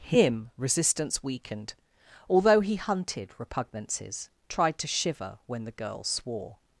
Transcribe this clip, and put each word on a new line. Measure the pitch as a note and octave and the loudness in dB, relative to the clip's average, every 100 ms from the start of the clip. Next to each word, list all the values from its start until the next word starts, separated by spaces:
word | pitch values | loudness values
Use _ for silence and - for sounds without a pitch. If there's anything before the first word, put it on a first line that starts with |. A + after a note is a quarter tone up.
Him | - A#3+ D#3 A2+ A2+ - | 4 6 6 2 -8 -6
resistance | C3 - D#3+ - D3+ - | 0 2 2 0 -2 -4
weakened | C3+ B2+ - G#2+ G#2+ - _ _ _ - - | -6 -8 -8 -10 -10 -16 _ _ _ -20 4
although | F#3 G#3 A3 | 6 8 6
he | G3 G3+ | 4 -2
hunted | - F#3+ F3+ - F#2+ - | -2 -2 -2 -8 -10 -12
repugnances, | A#2 - A#2+ G#2+ G#2+ - G2+ - - _ _ | -8 -6 -6 -8 -8 -8 -8 -12 -12 _ _
tried | - D#3+ D#3 | 0 0 0
to | D3+ | -4
shiver | - F3+ D3 F#2+ G2+ | -2 -2 -4 -10 -12
when | - A#2+ | -10 -8
the | A2 | -8
girl | - G#2+ G#2 | -8 -8 -6
swore. | - - B2 A2+ G2 G#2+ _ _ | -6 -6 -6 -8 -8 -16 _ _